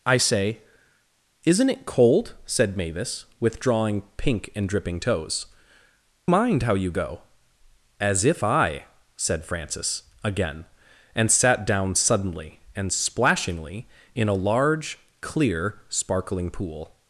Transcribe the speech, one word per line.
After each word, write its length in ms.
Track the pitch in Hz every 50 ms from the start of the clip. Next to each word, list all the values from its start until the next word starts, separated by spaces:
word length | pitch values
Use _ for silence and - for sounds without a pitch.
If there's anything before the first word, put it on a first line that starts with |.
| _
"I 120 | 123 131
say, 460 | 123 - - 123 101 98 107 110 - - _ _ _ _ _ _ _ _ _ _ _ _ _ _ _ -
isn't 260 | 156 175 196 269 269
it 160 | - - -
cold," 500 | - - - 123 117 143 208 233 - - - -
said 300 | - - - 120 98 95
Mavis, 500 | 98 87 82 78 87 117 - - - - _ _ _
withdrawing 600 | 117 113 - - - 131 117 110 110 107 104 101 - - _
pink 340 | - - 151 123 98 - - -
and 120 | 107 101
dripping 320 | 90 101 98 - 90 87 85
toes; 460 | - 123 110 85 78 - - - - - _ _ _ _ _ _ _ _ _ _ _ _ _ _ _
"mind 380 | - 170 196 233 254 202 127 117
how 120 | 120 101
you 160 | 98 92 90
go," 300 | 82 92 82 60 - - - _ _ _ _ _ _ _ - - _ _ _ _ _ _
"As 240 | 101 101 98 92 101
if 180 | 139 175 - -
I," 440 | 104 123 160 127 85 73 67 - - _ _ _ _ _
said 300 | - - - 90 80 80
Francis, 580 | - 90 85 76 - - - - - - - _ _ _ - -
again, 400 | 110 95 98 92 80 71 80 82 _ - _ _ _ - _ _ _ _
and 160 | 117 113 110
sat 340 | - - - 127 127 - 101
down 300 | 117 104 98 95 95 90
suddenly 640 | - - - 120 101 101 95 80 80 78 76 - _ - - -
and 160 | 104 98 92
splashingly 920 | - - - - - 113 120 143 185 - - - 87 82 80 76 90 110 120 - - - _ _ _
in 140 | - 110
a 160 | 104 101 95 92
large, 560 | 101 110 123 139 151 156 160 151 - - _ _ _ _ _
clear 600 | - - - 160 151 113 85 82 85 107 - - _ _
sparkling 600 | - - - - 95 95 - - 98 92 87 85
pool. 460 | - - 104 82 76 76 80 - _ _ _